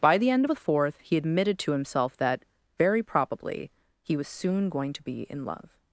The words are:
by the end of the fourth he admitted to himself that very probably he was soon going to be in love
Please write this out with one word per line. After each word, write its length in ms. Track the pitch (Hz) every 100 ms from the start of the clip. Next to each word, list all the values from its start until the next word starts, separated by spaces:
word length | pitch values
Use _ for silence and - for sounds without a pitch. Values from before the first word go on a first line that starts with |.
by 160 | 151 190
the 140 | 247
end 120 | 254
of 40 | 277
the 80 | 302
fourth 420 | - 147 143 -
he 160 | - 165
admitted 400 | 156 170 196 196
to 120 | -
himself 440 | 143 139 139 127 -
that 280 | 127 127 _ _ _ -
very 240 | 175 220
probably 720 | 220 156 131 - - - - _ _ _
he 140 | -
was 140 | 151 139
soon 400 | - 185 196 196
going 240 | 143 139
to 100 | 143
be 200 | - 117
in 220 | - 143
love 340 | 120 80 - _ _